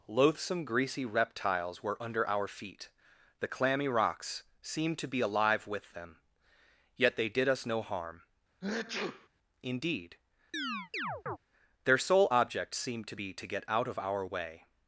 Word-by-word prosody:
"Loathsome, 150 - +3
greasy 130 +2 0
reptiles 90 -6 0
were 105 +3 -3
under 115 -1 0
our 100 0 +1
feet, - - -12 0.5
the - - -2
clammy 135 +2 +2
rocks 115 -5 +1 0.2
seemed 160 - -2
to 150 - -4
be 130 -2 -1
alive 110 0 +3
with 105 -1 -7
them. 85 -1 -13 0.8
Yet - - +5
they 110 - +2
did 130 +6 +2
us 130 -2 +2
no 115 -1 0
harm; 85 -3 -7 1.4
indeed, 125 - -3 1.7
their 130 0 +8
sole 190 +7 +7
object 120 -1 +3
seemed 115 -5 -3
to - - -9
be 100 -3 -7
to - - -9
get - - -4
out - - +2
of - - -5
our 95 0 -2
way. 85 -3 -6
115 Hz, 140 wpm, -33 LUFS, 100-130 Hz, 1.7 s, their